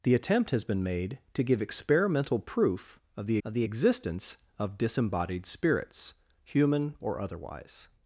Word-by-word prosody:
The 125 Hz, -1 st, +6 dB
attempt 200 Hz, -, +2 dB
has 120 Hz, -6 st, +1 dB
been 100 Hz, -4 st, -1 dB
made 90 Hz, +7 st, -3 dB, 0.2 s
to 135 Hz, -, +2 dB
give 125 Hz, -3 st, +2 dB
experimental 145 Hz, -, +2 dB
proof -, -, -1 dB, 0.2 s
of 105 Hz, -, -8 dB
the 115 Hz, -1 st, +2 dB
of 110 Hz, -, -8 dB
the 120 Hz, -, +2 dB
existence 115 Hz, -, +1 dB, 0.2 s
of 100 Hz, -1 st, -5 dB
"disembodied 95 Hz, -6 st, 0 dB
spirits," -, -, -1 dB, 0.3 s
human 145 Hz, +1 st, +2 dB
or -, -, -4 dB
otherwise. -, -, -10 dB
115 Hz, 150 wpm, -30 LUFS, 100-145 Hz, 0.3 s, The